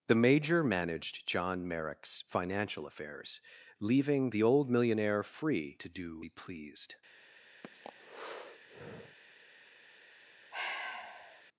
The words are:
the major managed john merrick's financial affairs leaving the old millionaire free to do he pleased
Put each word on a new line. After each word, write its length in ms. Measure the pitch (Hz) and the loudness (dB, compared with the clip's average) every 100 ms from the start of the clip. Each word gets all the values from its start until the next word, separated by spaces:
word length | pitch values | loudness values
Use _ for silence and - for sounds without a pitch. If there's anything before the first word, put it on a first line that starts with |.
| - | 4
the 80 | |
major 480 | 113 120 147 151 170 | 6 8 6 4 2
managed 640 | 143 90 85 80 - - - | 4 2 0 -4 -6 -8 -2
john 400 | 95 90 90 87 | 0 0 -2 -2
merrick's 560 | 82 78 71 - - | -4 -4 -6 -6 -6
financial 640 | - 98 90 98 101 - 73 | -2 -4 -2 -2 -4 -6 -10
affairs 540 | - 76 71 - - - - - - | -10 -12 -10 -10 -12 -14 -20 -20 -6
leaving 500 | 104 135 135 143 131 | 2 4 4 2 2
the 120 | 104 | 4
old 280 | 110 139 135 | 6 6 6
millionaire 540 | 120 120 107 107 104 | 4 4 4 2 2
free 520 | 101 - 156 104 71 69 | -2 -4 0 0 -2 -10
to 120 | 87 | -12
do 360 | 87 85 80 | -8 -8 -8
he 100 | 82 | -12
pleased 680 | - - 85 73 - - - - - - - - - - - - - - - - - - - - - - - - - - - - - - - - - - - - - - - - - 1077 762 - - - - - | -14 -12 -12 -10 -10 -12 -12 -20 -20 -20 -20 -20 -20 -20 -14 -16 -16 -18 -14 -12 -12 -14 -18 -20 -18 -16 -16 -18 -20 -20 -20 -20 -20 -20 -20 -20 -20 -20 -20 -20 -20 -12 -8 -6 -6 -8 -10 -14 -18 -20 -20 -20